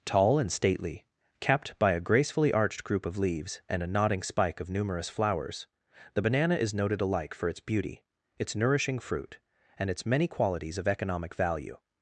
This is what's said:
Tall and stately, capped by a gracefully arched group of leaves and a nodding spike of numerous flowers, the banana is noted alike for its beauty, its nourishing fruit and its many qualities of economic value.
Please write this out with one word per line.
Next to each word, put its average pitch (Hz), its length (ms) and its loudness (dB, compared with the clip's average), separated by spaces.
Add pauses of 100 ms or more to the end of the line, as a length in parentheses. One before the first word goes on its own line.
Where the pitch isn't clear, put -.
Tall 104 340 6
and 107 120 0
stately, - 540 0 (340)
capped - 400 -2
by 101 120 6
a 85 80 2
gracefully 135 540 2
arched 107 300 0
group 101 220 -2
of 87 120 -4
leaves 87 520 -2
and 92 140 -2
a 85 40 -4
nodding 104 360 2
spike - 380 0
of 87 80 -6
numerous 92 400 -2
flowers, 98 580 -2 (480)
the 104 60 2
banana 139 360 2
is 107 180 0
noted 101 280 0
alike 95 320 -2
for 87 160 -2
its 85 100 -6
beauty, - 440 -4 (360)
its 117 160 -4
nourishing 131 440 0
fruit - 400 -6 (380)
and 98 120 -2
its - 160 -4
many 139 220 2
qualities 85 500 -2
of 92 100 -2
economic 90 460 -2
value. 80 440 -2 (240)